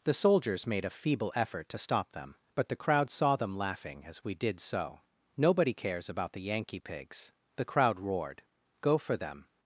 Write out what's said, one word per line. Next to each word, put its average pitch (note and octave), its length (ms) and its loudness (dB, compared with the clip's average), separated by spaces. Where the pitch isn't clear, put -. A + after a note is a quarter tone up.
The D3+ 100 2
soldiers D3+ 520 4
made G2+ 180 0
a F#2+ 60 -4
feeble A2 460 0
effort G2+ 340 -2
to - 80 -8
stop - 360 -2
them, C#2 220 -12
but - 140 0
the B2+ 60 -2
crowd D3 360 2
saw C#3+ 240 4
them G2 220 -4
laughing F2+ 480 -6
as - 180 -14
we G#2 100 -4
did F#2 260 -2
so. - 420 -4
"Nobody D#3 360 4
cares F2+ 360 -4
about F#2 240 -4
the G2 80 -10
Yankee G#2 380 -4
pigs!" - 520 -10
the B2 100 -2
crowd A#2 340 4
roared. F#2 420 -4
"Go D3 160 4
for C3+ 180 -2
them." D2 320 -8